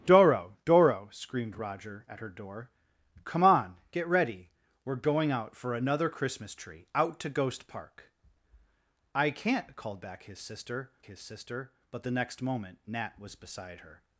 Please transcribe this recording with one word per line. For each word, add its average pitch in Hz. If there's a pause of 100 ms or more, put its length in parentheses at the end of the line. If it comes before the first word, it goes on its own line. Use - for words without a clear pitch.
"Doro! 143
Doro!" 135
screamed 117
Roger 101
at 107
her 110
door. 101 (520)
"Come 170
on! 120 (140)
Get 170
ready! 123 (340)
We're 135
going 147
out 117
for 123
another 139
Christmas 131
tree! 82
Out -
to 156
ghost 135
park." - (1040)
"I 147
can't!" 214
called 101
back 95
his 98
sister 123 (120)
his 101
sister, 123 (200)
but 117
the 127
next 123
moment 117
Nat 110
was 101
beside 90
her. 78 (180)